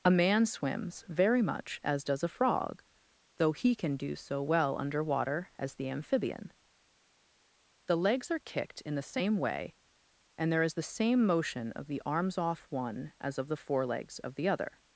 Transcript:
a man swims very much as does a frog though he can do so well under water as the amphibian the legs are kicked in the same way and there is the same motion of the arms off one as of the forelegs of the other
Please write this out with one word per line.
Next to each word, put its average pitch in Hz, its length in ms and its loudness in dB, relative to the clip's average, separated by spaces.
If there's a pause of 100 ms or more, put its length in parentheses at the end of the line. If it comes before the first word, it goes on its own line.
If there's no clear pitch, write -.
a 180 80 6
man 190 340 6
swims - 640 -4
very 196 340 4
much - 420 -2
as 143 200 0
does 143 200 -2
a 170 40 -2
frog - 560 0 (540)
though 160 140 4
he 240 240 2
can 143 220 -2
do 147 180 -4
so 143 260 -4
well 147 380 2
under 143 240 -2
water 143 540 -2
as 135 180 -6
the 131 140 -6
amphibian 151 640 -2 (1300)
the 175 80 4
legs 202 360 0
are 330 80 0
kicked - 420 -6
in 151 140 -4
the 143 60 -2
same 208 360 0
way 95 380 -2 (680)
and 165 100 2
there 160 120 4
is 160 100 0
the 165 80 -2
same 233 420 2
motion 160 500 0
of 143 120 -8
the 143 180 -6
arms 175 320 0
off 170 360 -2
one 131 500 -4
as 139 160 -4
of 135 100 -4
the 156 80 -2
forelegs 131 640 -4
of 127 140 -8
the 151 160 -2
other - 300 -2 (160)